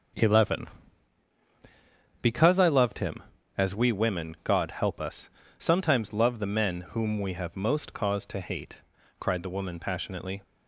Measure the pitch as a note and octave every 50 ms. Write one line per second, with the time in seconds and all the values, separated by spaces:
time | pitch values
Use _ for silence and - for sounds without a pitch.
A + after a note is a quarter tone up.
0 | _ _ _ - A#2 G#2 G#2 A2 G#2+ - - - - - - - - - _ _
1 | _ _ _ _ _ _ _ _ _ _ _ _ - - _ _ _ _ _ _
2 | _ _ _ _ - A#2 - - D#3+ E3+ F#3 F#3 F#3 E3+ D3 C3+ B2 A2+ - -
3 | G2+ E2 - - - - _ _ _ _ _ - G2 F#2 F#2+ G#2 A#2+ B2 A2 F#2+
4 | A2 A2+ G2 F2 D#2+ D#2+ D#2 _ _ - G2+ F#2 E2+ E2+ - - G#2+ G2+ - -
5 | D#2 D2+ - - - - _ _ _ - _ _ - - E3 F#3+ F3+ E3+ C#3+ A#2+
6 | A2 - - G#2 A2+ B2 B2 G#2+ G#2+ G2 G#2 A2 G#2+ G2 F2 F2+ F2 - - A#2
7 | A2+ G#2+ G#2+ G#2 G2+ G2 F2+ F2 F2+ E2 - F#2+ G2 A2 C#3+ D3+ - - - -
8 | A2+ G2+ G2+ G2+ - - - G2 F2+ - G2 D2+ D#2 - - - _ _ _ _
9 | _ _ _ _ - - F#2 F2 F2 F#2 F2+ G2 F#2+ F#2 F2 E2+ - G2+ F#2 F2+
10 | - - F#2+ F2 - F#2 G2 G2 - _ _ _ _